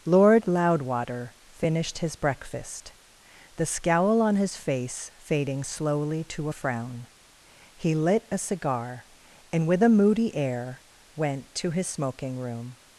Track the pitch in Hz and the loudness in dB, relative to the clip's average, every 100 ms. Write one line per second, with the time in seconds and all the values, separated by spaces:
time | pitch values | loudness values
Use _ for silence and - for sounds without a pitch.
0 | - 180 202 226 202 175 175 165 131 123 | 6 6 8 6 4 2 2 2 0 -4
1 | 120 123 117 - - - 165 160 165 - | -4 -8 -10 -16 -20 -4 -2 0 -2 -4
2 | 165 - 147 131 - 120 - - - - | -6 -2 -2 -2 -8 -10 -10 -14 -16 -20
3 | - - - - - - 160 - 170 170 | -20 -20 -20 -20 -18 -4 -4 -2 0 2
4 | 196 226 220 202 196 - - 131 127 - | 4 4 4 2 0 -4 -4 -4 -4 -10
5 | - - - 151 143 135 135 - 151 147 | -14 -18 -2 -2 0 -4 -6 -4 -2 0
6 | 151 160 165 - 151 - 139 120 120 120 | -2 -4 -6 -6 -6 -4 -4 -4 -6 -12
7 | 120 - - _ - - - - 170 156 | -16 -20 -20 _ -20 -20 -20 -4 -2 2
8 | 160 220 - 196 - 180 147 123 120 123 | 2 0 0 -8 -6 -4 -2 -2 -4 -12
9 | - - - - - 165 160 180 233 214 | -18 -20 -20 -20 -4 -2 2 4 6 8
10 | 202 214 226 160 135 123 123 127 - - | 6 4 0 -2 -2 -4 -8 -12 -18 -20
11 | - - 151 135 120 - 180 160 180 - | -18 -4 -2 -2 -8 -6 -4 -2 -4 -4
12 | 135 - 135 127 123 117 123 123 - | -4 -4 -8 -6 -8 -8 -10 -16 -20